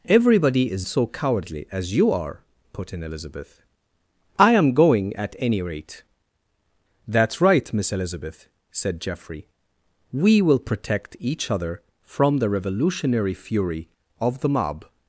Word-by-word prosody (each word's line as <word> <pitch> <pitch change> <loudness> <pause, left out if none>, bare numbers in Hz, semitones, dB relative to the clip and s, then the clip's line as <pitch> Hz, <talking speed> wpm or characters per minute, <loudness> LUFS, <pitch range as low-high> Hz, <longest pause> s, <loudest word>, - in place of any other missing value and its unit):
"Everybody 180 - +4
is 95 0 -5
so 120 +4 0
cowardly 100 - -4
as 95 -1 -6
you - - +4
are," - - -5 0.3
put - - -11
in 85 -3 -8
Elizabeth. 80 -2 -12 0.8
"I 205 +4 +8
am 155 - +5
going 115 - +4
at 105 0 -7
any 115 -6 0
rate." 80 -3 -10 1.0
"That's 115 +6 +1
right, 180 -10 +4
Miss 105 -2 -2
Elizabeth," 90 -4 -7 0.2
said 90 -4 -5
Geoffrey; 80 -2 -9 0.7
"we 205 +10 +5
will 150 -8 +4
protect 105 -3 -5
each 135 +2 -4
other 85 -4 -4 0.2
from 140 0 +1
the 110 -4 0
revolutionary 100 - -1
fury 85 -7 -4 0.3
of 120 +3 -2
the 145 - 0
mob. 90 - -2
110 Hz, 135 wpm, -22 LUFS, 90-140 Hz, 1.0 s, I